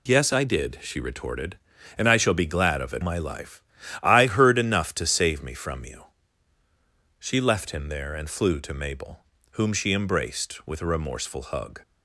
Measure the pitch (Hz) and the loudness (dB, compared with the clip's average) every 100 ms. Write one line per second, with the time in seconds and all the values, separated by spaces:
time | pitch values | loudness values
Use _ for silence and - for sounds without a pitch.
0 | - 139 143 135 139 82 65 - - 65 | 4 4 4 0 2 0 -2 -6 -10 -6
1 | 64 58 62 62 69 - _ _ - - | -6 -8 -8 -6 -8 -10 _ _ -14 0
2 | 110 117 - 87 82 85 92 71 64 - | 4 6 4 2 2 2 2 0 -4 -4
3 | 87 85 73 - - - _ _ - - | -4 -4 -6 -10 -14 -18 _ _ -14 -4
4 | - 117 127 101 131 120 117 98 78 - | 6 6 6 6 6 6 2 0 0 -4
5 | 87 - 87 76 67 65 78 65 60 - | -2 2 2 0 -10 -10 -10 -10 -12 -16
6 | - _ _ _ _ _ _ _ _ _ | -20 _ _ _ _ _ _ _ _ _
7 | _ _ - 131 127 107 - 78 73 76 | _ _ -2 2 2 2 -2 -8 -6 -6
8 | 71 76 78 - 101 73 - 69 71 69 | -6 -8 -8 0 2 2 -4 -6 -6 -8
9 | - - _ _ _ - 107 98 104 98 | -12 -16 _ _ _ -2 -2 0 0 -2
10 | 98 90 58 - - - - 76 85 82 | 0 0 -2 -6 -10 -10 -10 -6 -2 -2
11 | 73 60 - 67 64 69 - - _ _ | -2 -6 -8 -10 -8 -8 -8 -16 _ _